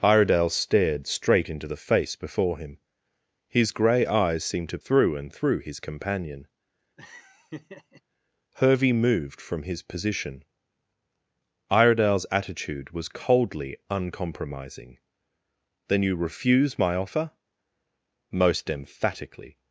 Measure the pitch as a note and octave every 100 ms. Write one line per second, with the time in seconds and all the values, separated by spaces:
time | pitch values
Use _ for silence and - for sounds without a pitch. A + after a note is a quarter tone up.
0 | G2+ G#2+ G2 F2 E2+ - - G#2+ E2+ D2
1 | C#2+ - - G#2 E2 D2+ D2 D2+ - G#2+
2 | D2 - F2 - F2+ D#2 D2+ C#2+ _ _
3 | _ _ _ _ _ A#2 A2+ - A2+ B2
4 | F2+ G#2+ F2+ E2 - F2+ E2+ E2+ - C3+
5 | G2+ D2 C#2+ - D3 F2+ D2+ C#2+ - D2+
6 | G2 G2 E2 C#2 - _ _ _ _ -
7 | - - _ _ _ D#3 _ - _ -
8 | _ _ _ _ _ - C3 C3 C3 A#2+
9 | A#2+ G2+ C#2+ - - E2 D2+ F2 - F2+
10 | G#2 G2 - C2+ _ _ _ _ _ _
11 | _ _ _ _ _ _ _ G#2 A#2 A2+
12 | G#2 G2+ F2+ G2 G2 F2 - C#2+ C#2 E2+
13 | D#2+ - - B2+ A#2+ D#2 C2+ - _ G2
14 | F2+ - F2 D#2+ D#2 C#2 C2+ - B1 -
15 | _ _ _ _ _ _ _ _ - G2+
16 | G2 F2 E2 - B2 B2+ C#3+ - F#2 F2+
17 | F#2+ D#3 D#3+ _ _ _ _ _ _ _
18 | _ _ _ F#2 F2+ E2 - D2 C#2 -
19 | G#2 - D2 - A#1 _ _